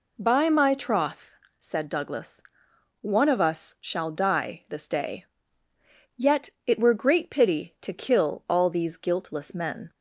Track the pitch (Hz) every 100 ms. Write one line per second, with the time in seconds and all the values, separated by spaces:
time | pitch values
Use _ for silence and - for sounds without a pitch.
0 | _ - 208 262 320 302 277 277 - 202
1 | 156 - - _ _ _ - 165 151 156
2 | 143 127 - - _ _ _ _ _ _
3 | 214 208 294 233 160 165 - - - 175
4 | 160 156 196 165 117 170 _ 151 - 151
5 | 120 139 _ _ _ _ _ _ _ _
6 | _ - 269 294 - _ - 226 240 226
7 | 254 330 - 294 226 156 170 _ - 180
8 | - 233 151 - - 175 180 170 165 160
9 | 180 175 - 147 143 175 165 - 165 _